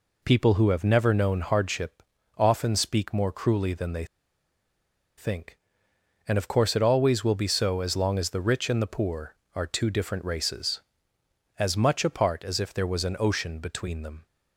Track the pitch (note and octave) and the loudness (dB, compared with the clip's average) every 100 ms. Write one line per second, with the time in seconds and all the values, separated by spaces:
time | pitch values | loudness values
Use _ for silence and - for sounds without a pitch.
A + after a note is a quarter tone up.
0 | _ _ - B2 A#2 G2+ G#2+ F2 G2+ A#2 | _ _ 2 4 6 6 4 4 4 4
1 | A#2 G#2 G2 F#2+ E2+ G#2 G2 - E2+ _ | 4 4 2 0 0 0 0 -4 -8 _
2 | _ _ _ - G#2+ A2+ A#2+ G#2+ - A2 | _ _ _ 0 2 2 0 0 0 -2
3 | G2 G#2 G2 - - G#2+ F#2+ F2 F2 E2+ | -2 -2 -2 0 0 0 0 -4 -6 -6
4 | E2 _ _ _ _ _ _ _ _ _ | -8 _ _ _ _ _ _ _ _ _
5 | _ _ - F2+ - _ _ _ _ _ | _ _ -6 -6 -10 _ _ _ _ _
6 | _ _ - G2+ - B2 A2 G#2+ A2 C3 | _ _ -2 -2 2 2 2 2 4 4
7 | C3+ A#2 A2+ G2+ G2 - G2+ F#2 F#2 F#2+ | 4 2 0 0 0 0 0 0 -2 0
8 | F#2+ G2 F2 F#2+ F#2+ B2+ - A#2 G#2+ - | 0 0 -2 -2 0 0 0 -2 -2 -2
9 | G2 D#2+ D#2 _ _ F#2+ E2+ - A2+ G2+ | -4 -4 -10 _ _ -8 -6 -2 -2 -2
10 | F#2+ F#2+ F2 E2 - - - - _ _ | -4 -6 -4 -4 -6 -6 -6 -8 _ _
11 | _ _ _ _ _ - G2+ F2+ B2+ - | _ _ _ _ _ -4 -2 2 0 2
12 | E3 - F#2+ E2 G2 F#2 G2 - F#2 F2+ | -4 0 -2 0 -6 -4 -4 -4 -2 -2
13 | F2+ F#2 G#2+ - F2 D#2+ E2 - F#2 E2 | -4 0 0 0 -6 -8 -10 -8 -8 -8
14 | D#2 D#2 _ _ _ | -10 -14 _ _ _